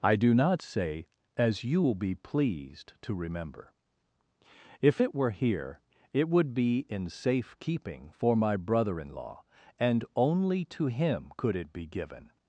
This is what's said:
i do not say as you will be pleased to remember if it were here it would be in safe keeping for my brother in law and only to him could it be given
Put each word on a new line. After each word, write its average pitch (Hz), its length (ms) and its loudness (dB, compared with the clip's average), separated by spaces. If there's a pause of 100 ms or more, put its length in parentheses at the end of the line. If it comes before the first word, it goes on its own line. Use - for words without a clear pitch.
i 104 120 6
do 117 180 6
not 156 280 4
say 82 460 -4 (300)
as 113 260 0
you 147 180 0
will 135 160 2
be 95 200 -2
pleased 85 840 -4
to - 120 -6
remember 85 600 -8 (1080)
if 143 220 4
it 247 160 0
were 135 160 0
here 90 500 -2 (320)
it 156 160 0
would 165 260 2
be 123 340 0
in 95 200 -4
safe - 500 -2
keeping 80 540 -8
for 117 240 2
my 107 200 2
brother 101 440 0
in 71 120 -12
law 64 300 -12 (360)
and 117 260 2 (100)
only 180 500 2
to - 220 -4
him 117 500 -2
could 110 180 0
it 82 180 -8
be 85 140 -8
given 73 440 -10 (180)